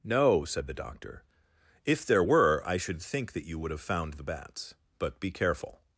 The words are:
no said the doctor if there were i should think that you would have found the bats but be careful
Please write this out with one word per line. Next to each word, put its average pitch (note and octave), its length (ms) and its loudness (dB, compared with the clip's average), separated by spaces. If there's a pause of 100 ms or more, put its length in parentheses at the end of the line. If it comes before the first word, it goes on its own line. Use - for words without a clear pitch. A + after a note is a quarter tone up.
no A2+ 420 4
said - 220 -6
the - 60 -10
doctor - 500 -12 (640)
if D3+ 200 0
there G2+ 180 6
were F2 440 6
i F#2 120 -2
should F2+ 240 -6
think C3+ 320 -6
that E2 120 -8
you E2 140 -8
would D#2+ 120 -4
have D#2 100 -8
found E2 340 -4
the C#2+ 80 -14
bats - 520 -10 (220)
but D#2 220 -4
be F#2+ 120 -4
careful - 500 -2 (160)